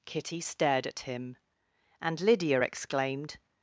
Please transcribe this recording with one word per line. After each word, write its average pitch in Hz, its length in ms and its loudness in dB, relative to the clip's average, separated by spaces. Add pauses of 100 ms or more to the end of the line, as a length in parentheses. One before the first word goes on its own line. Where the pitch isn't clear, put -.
Kitty 165 360 -6
stared 139 460 0
at - 140 -8
him, 123 360 -8 (640)
and 160 180 -2
Lydia 170 440 4
exclaimed. 135 800 -2 (240)